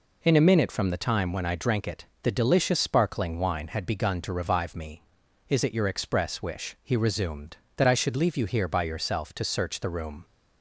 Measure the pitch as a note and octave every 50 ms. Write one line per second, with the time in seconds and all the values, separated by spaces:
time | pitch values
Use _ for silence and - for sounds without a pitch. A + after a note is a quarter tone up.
0 | _ _ _ _ _ E3+ E3 D3+ D3+ F3+ F#3+ E3+ A#2+ - - - G2+ F#2 F2+ -
1 | - B2 A2+ G#2 F#2+ F2+ F2+ F#2+ F2+ F2 F2 D#2+ - A#2+ G#2+ G#2 - F2 - -
2 | - _ _ _ - B2 G2+ B2 A2+ B2 E3 F#3+ - - F3+ - - - - B2+
3 | A2 - - - F#2+ E2+ E2 E2+ F#2 F#2 E2 D2+ D2+ - - A2 F#2 - G#2+ F#2+
4 | A2+ G2+ F#2 F2+ E2+ - F2+ F2 E2+ F2 F#2+ F2 E2+ E2 - D#2+ D#2 D#2 D2+ -
5 | _ _ _ _ _ _ _ _ _ _ C#3+ B2+ - B2 - A2+ G#2 G2 F#2 -
6 | - _ - G2+ E2+ - - - - F2 - - - - - _ _ - B2+ A2+
7 | A2+ A2+ F#2+ A2 G2 E2 D#2 D2 D2 D2+ - _ _ _ _ - C#3 B2+ B2+ -
8 | - D3 A#2 C3 E3 F3+ - C#3+ A#2 F#2 - A2+ F#2+ D#2+ F#2+ F2+ F2 D#2+ D#2+ D#2
9 | - - F#2+ E2 D#2 - - - A2+ - - - F#2 D#2+ - - - F#2 E2+ E2+
10 | D#2+ D#2 D2 E2+ E2+ _ _ _ _ _ _ _